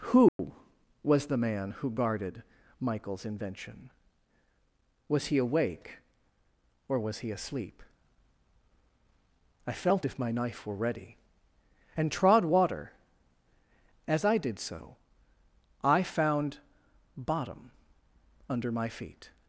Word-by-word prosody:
Who 250 +1 +7 0.5
was 145 -1 +4
the 140 -3 0
man 105 -3 -2
who 135 - -3
guarded 110 -6 -2 0.4
Michael's 105 -6 -4
invention? 105 -3 -9 1.2
Was 150 -2 +1
he 145 - +2
awake 130 - 0 0.9
or 135 -1 +2
was 110 -1 -4
he 115 -2 -5
asleep? 105 - -7 1.8
I - - -3
felt 185 -4 +2
if 135 - -4
my 120 -3 -2
knife 120 -1 -4
were 105 -1 -5
ready, 115 +3 -4 0.8
and 155 -2 0
trod 195 +2 +7
water; 180 +2 +3 1.1
as 155 +4 +2
I 215 +2 +5
did 125 - -4
so, - - -7 0.9
I 145 +6 +6
found 150 -4 0 0.6
bottom - - -4 0.8
under 120 -1 -2
my 115 0 -1
feet. 115 - -13
130 Hz, 110 wpm, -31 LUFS, 110-155 Hz, 1.8 s, Who